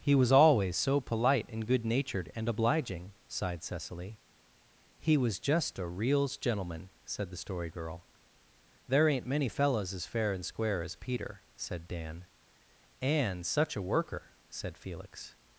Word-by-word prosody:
"He 145 -1 +5
was 130 -2 +5
always 135 - +8
so 140 +1 +3
polite 120 +1 +2
and 110 -1 -5
good 125 -2 +3
natured 115 - -1
and 110 0 -4
obliging," 115 - 0 0.2
sighed 85 -2 -3
Cecily. 90 +5 -7 0.8
"He 155 -2 +4
was 115 -8 0
just 150 -3 +1
a 90 -2 -3
reals 135 +10 +1
gentleman," 95 - -3 0.2
said 100 -3 -5
the 90 - -10
Story 85 -2 -5
Girl. 80 0 -9 0.8
"There 150 +4 +6
ain't 130 -4 -1
many 140 -2 +1
fellows 115 -10 +1
as 90 -3 -5
fair 110 -3 0
and 90 -3 -4
square 105 -4 -1
as 90 +3 -6
Peter," 125 -4 -6
said 85 +7 -7
Dan. 85 0 -8 0.8
"And 125 - +1
such 150 - +1
a 100 - -2
worker," 90 - -2 0.2
said - - -7
Felix. - - -11
110 Hz, 155 wpm, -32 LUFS, 90-135 Hz, 0.8 s, always